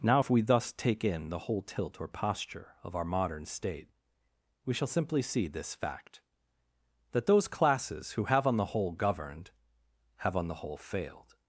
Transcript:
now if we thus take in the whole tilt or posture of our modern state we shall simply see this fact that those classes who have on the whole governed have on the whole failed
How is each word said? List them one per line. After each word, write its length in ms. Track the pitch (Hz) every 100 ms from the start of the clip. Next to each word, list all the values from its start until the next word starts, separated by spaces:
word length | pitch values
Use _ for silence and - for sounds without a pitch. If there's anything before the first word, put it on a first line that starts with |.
now 160 | 107 139
if 120 | -
we 120 | 123
thus 300 | 110 120 -
take 320 | - 127 110
in 240 | 107 82 80
the 120 | 85
whole 220 | - 104
tilt 380 | - - 82 -
or 80 | 80
posture 680 | - 104 95 - - - _
of 120 | - 90
our 80 |
modern 420 | 85 92 90 78 -
state 440 | - 101 73 - _ _ _ _ _ _ _
we 100 | -
shall 140 | 120 139
simply 340 | 170 165 156
see 260 | 123 127 82
this 280 | 78 - -
fact 460 | 76 69 - - _ _ _ _ _ _ _ _ _
that 140 | 127 120
those 240 | 202 -
classes 640 | - 156 135 - 76 -
who 120 | - 107
have 220 | 135 131
on 80 | 113
the 100 | 95
whole 260 | 110 92
governed 600 | 85 101 82 73 76 - _ _ _ _ _ _ _
have 200 | 98 90
on 100 | 85
the 80 | 82
whole 220 | 76 73
failed 580 | - 98 76 - _ _